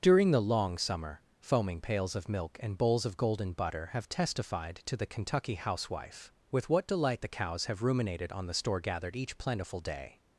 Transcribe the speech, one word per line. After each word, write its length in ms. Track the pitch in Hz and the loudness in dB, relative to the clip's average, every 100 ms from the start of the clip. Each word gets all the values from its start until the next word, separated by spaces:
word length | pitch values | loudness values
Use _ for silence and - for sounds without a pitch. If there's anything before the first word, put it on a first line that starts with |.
During 300 | 185 185 196 | 10 8 8
the 100 | 139 | 6
long 380 | 104 113 98 87 | 6 4 2 0
summer, 420 | - 87 80 73 _ _ | -2 -2 -4 -10 _ _
foaming 400 | - 123 101 85 | 2 2 2 -2
pails 360 | - 104 95 | -2 0 0
of 120 | 104 - | -4 -4
milk 300 | 101 80 - | -4 -4 -6
and 160 | 110 | -8
bowls 300 | 95 117 117 | 2 4 4
of 120 | 113 92 | 0 0
golden 360 | 117 107 95 | 0 0 -2
butter 380 | 90 87 80 82 | -2 -2 -4 -6
have 160 | 123 - | -6 -4
testified 720 | - 170 - - 90 80 87 - | -2 0 -2 -4 -4 -6 -10 -8
to 100 | 120 | -4
the 80 | |
Kentucky 480 | 107 - 101 113 - | -4 -4 -2 -2 -2
housewife 800 | 101 113 90 - 87 - - - _ _ | -6 -4 -4 -4 -6 -8 -16 -20 _ _
with 200 | 131 - | -2 2
what 180 | 170 - | 0 2
delight 340 | 190 143 123 | 0 2 0
the 80 | - | -6
cows 380 | - 90 85 - | -4 -4 -2 -4
have 180 | 98 | 0
ruminated 480 | 120 127 107 85 85 | 2 2 0 -2 -4
on 160 | 98 90 | -4 -4
the 60 | |
store 260 | 85 123 95 | -2 0 0
gathered 380 | 92 87 90 113 | 0 -2 -4 -6
each 200 | 131 - | -8 -4
plentiful 440 | - 110 92 92 | -2 -2 -2 -6
day. 380 | 85 73 62 - _ | -6 -6 -10 -18 _